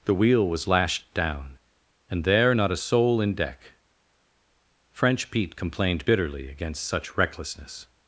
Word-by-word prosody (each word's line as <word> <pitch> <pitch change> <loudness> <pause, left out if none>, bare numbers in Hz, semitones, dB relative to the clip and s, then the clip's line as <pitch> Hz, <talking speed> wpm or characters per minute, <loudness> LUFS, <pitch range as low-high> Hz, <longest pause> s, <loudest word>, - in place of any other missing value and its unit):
The 105 - +3
wheel 110 +1 +4
was 85 -4 -4
lashed 90 -3 +1
down, 70 -4 -4 0.5
and 85 -2 -4
there 115 +7 +5
not 100 -4 +2
a 90 - -1
soul 120 0 +2
in 100 -2 0
deck. 70 -7 -6 1.2
French 130 -1 0
Pete 100 -8 -3
complained 90 -2 -3
bitterly 75 -12 0
against 80 +2 -7
such - - -5
recklessness. - - -4
90 Hz, 140 wpm, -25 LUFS, 80-110 Hz, 1.2 s, there